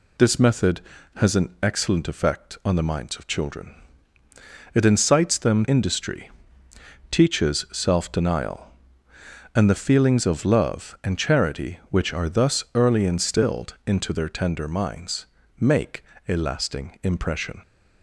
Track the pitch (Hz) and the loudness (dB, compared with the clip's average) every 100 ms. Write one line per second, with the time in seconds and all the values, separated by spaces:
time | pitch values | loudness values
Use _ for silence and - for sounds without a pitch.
0 | _ - 117 - 123 - 92 85 - - | _ 2 2 4 2 4 0 0 -10 -20
1 | - - 104 98 87 - 101 - - 90 | -20 0 2 2 -2 -2 -4 -2 -2 -2
2 | 80 - 82 71 _ - 101 87 80 76 | -2 -2 -2 -2 _ -6 -2 0 0 -4
3 | 60 - - - 73 - - - - - | -8 -14 -8 -6 -6 -8 -16 -20 -20 -20
4 | _ _ _ - - - - 117 110 104 | _ _ _ -20 -20 -20 -2 2 4 4
5 | - 147 170 - 120 107 110 135 92 - | 4 2 2 0 2 2 2 2 0 -4
6 | - - - - - - - - - - | -8 -10 -14 -20 -20 -20 -20 -20 -20 -20
7 | - - 165 - 76 73 - - - 87 | -4 2 4 4 0 -2 -8 -4 0 0
8 | - - 87 82 55 50 - - - _ | 0 -2 0 0 -4 -10 -16 -20 -20 _
9 | _ - - - - 120 101 98 - 135 | _ -20 -20 -20 -4 2 4 2 4 4
10 | 131 127 95 76 92 113 73 - - - | 4 2 2 0 2 2 2 -4 -14 -8
11 | 101 92 - 151 85 - 69 87 _ 95 | -4 -4 0 2 2 -2 -10 -10 _ -2
12 | - 85 82 104 135 - - 120 123 113 | 0 -4 -2 0 0 -2 -4 0 2 2
13 | 95 87 - - 120 62 - - - 95 | 0 0 -2 0 0 -2 -10 -10 -2 -2
14 | - 82 80 - 90 80 76 90 92 53 | -2 -4 -4 -4 -4 -2 -4 -4 -6 -8
15 | - - - _ _ _ 123 135 - - | -10 -10 -10 _ _ _ 0 0 -2 -14
16 | _ - - 87 76 64 - - 67 - | _ -16 -6 -4 -2 -4 -8 -8 -12 -6
17 | 95 87 - 76 - - _ _ _ _ | -4 -2 -4 -6 -8 -14 _ _ _ _